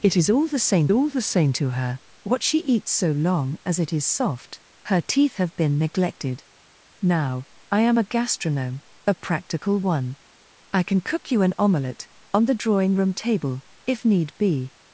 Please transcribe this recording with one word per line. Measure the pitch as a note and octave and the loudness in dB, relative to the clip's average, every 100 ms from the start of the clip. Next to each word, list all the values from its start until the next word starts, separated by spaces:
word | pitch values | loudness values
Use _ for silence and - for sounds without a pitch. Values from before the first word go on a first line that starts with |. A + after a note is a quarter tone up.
It | G3+ F3+ | 4 2
is | D#3+ | 2
all | B3 D#4 | 2 2
the | C#4 | -2
same | - F3+ D3 | 0 2 4
all | A3 D4 | 2 2
the | C#4 | -2
same | - F3+ D3 | -2 0 2
to | B2+ C3+ | 0 -2
her | B2+ B2+ C3 - - | -2 -4 -6 -12 -14
what | - B3+ | -4 -2
she | - D#4 | 0 -2
eats | - A#3 - | 2 0 0
so | - E3 | -2 0
long | D3 E3 F3+ C3 D3+ - | 0 0 0 -2 -6 -4
as | E3 | -2
it | D#3+ | -2
is | D#3 | -2
soft, | - - A#3 B2 - - _ _ | -4 -2 -2 -4 -10 -20 _ _
her | - F#3 | -2 -2
teeth | - C#4 C#4+ - | 0 2 2 0
have | F3 | -4
been | - D3+ C#3+ | 0 0 2
neglected. | D#3+ - F3+ - C3 B2+ _ _ _ _ _ _ | 0 0 -2 -2 -8 -8 _ _ _ _ _ _
Now, | F3+ E3+ C#3 B2+ C#3 - - | 0 2 0 -4 -8 -20 -2
I | G#3 | 2
am | A3+ A#3 | 4 2
a | |
gastronome, | G#3 A#3 A#3+ - E3 C#3+ B2+ C3+ - - | 0 -2 -2 -4 -2 -2 -4 -6 -12 -6
a | - | -4
practical | F#3+ - E3 - E3 G3+ G3+ | -4 -2 -4 -2 -4 -2 0
one. | F#3 D#3 B2+ C3 _ _ _ _ _ | 0 -2 -2 -8 _ _ _ _ _
I | F#3+ | -2
can | F3+ G3 | 0 0
cook | - E4+ - | 0 -6 -2
you | A3+ | 2
an | F#3 - | 2 2
omelette, | G#3 D#3+ C3 - - - - | 2 2 -2 -8 -16 -20 -4
on | G#3 | 0
the | A3+ | 2
drawing | A3+ A3+ G3 F#3+ | 0 0 2 2
room | F#3+ F#3+ | 2 0
table, | F#3 A#3 G#3 C#3+ C3 - - | 0 -2 -2 -2 -6 -10 -10
if | - B3+ | -6 0
need | A#3 G3 D3+ _ | 2 2 0 _
be. | G#3 C#3+ B2+ _ _ | 0 0 -4 _ _